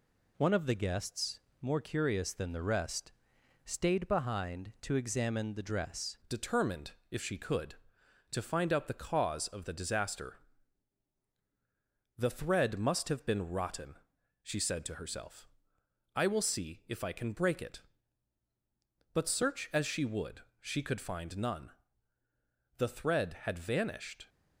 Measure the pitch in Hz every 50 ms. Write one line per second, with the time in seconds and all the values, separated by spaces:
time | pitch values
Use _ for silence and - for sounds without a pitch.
0 | _ _ _ _ _ _ _ - 143 170 202 196 156 131 117 98 104 92 90 98
1 | - - _ - - - - - _ _ _ _ 127 123 147 156 151 - - 156
2 | 156 143 107 95 87 - - - 95 87 85 82 85 98 110 98 82 - - -
3 | - - - _ _ _ _ _ _ _ _ _ _ - - - - 175 180 190
4 | 180 - 208 180 127 120 110 101 92 87 87 90 92 104 - - - - 139 135
5 | 123 113 - 127 117 117 113 110 110 107 104 107 101 101 107 101 82 - - -
6 | - - - _ - - 120 113 - - 233 240 208 120 90 78 71 - - _
7 | _ _ - - - - 104 - - - 151 90 78 73 - - - - _ _
8 | _ _ _ _ _ _ - 120 110 - - 170 175 165 160 147 - - - -
9 | - - 165 156 120 85 76 78 - - - 104 90 - 87 82 92 85 110 107
10 | 101 101 - - 73 62 - - - _ _ _ _ _ _ _ _ _ _ _
11 | _ _ _ _ _ _ _ _ _ _ _ _ _ _ _ _ _ _ _ _
12 | _ _ _ 120 120 120 - - 147 156 185 185 139 110 107 101 104 131 175 -
13 | - - 151 127 - - 107 101 90 82 87 95 90 90 - - 76 69 71 -
14 | _ _ _ _ _ _ _ _ _ - - 104 - - 92 82 76 - 80 -
15 | 90 - - - - - - - - - - _ _ _ _ _ _ _ _ _
16 | _ _ _ - 160 196 208 220 202 - - 110 87 78 82 - _ - 117 -
17 | - 185 - - 123 113 104 - 175 185 160 - - - - - _ _ _ _
18 | _ _ _ _ _ _ _ _ _ _ _ _ _ _ _ _ _ _ _ _
19 | _ _ _ 165 156 - - - 240 277 277 - - - - 151 147 - - -
20 | 143 113 107 107 80 - - - - _ _ _ - - - 143 139 - 131 107
21 | - - 92 85 85 85 87 98 110 120 104 76 65 - - _ _ _ _ _
22 | _ _ _ _ _ _ _ _ _ _ _ _ _ _ _ - 123 113 - -
23 | - 147 170 151 104 85 80 - - 110 95 85 85 - 117 165 226 214 - -
24 | - - - - - - _ _ _ _ _ _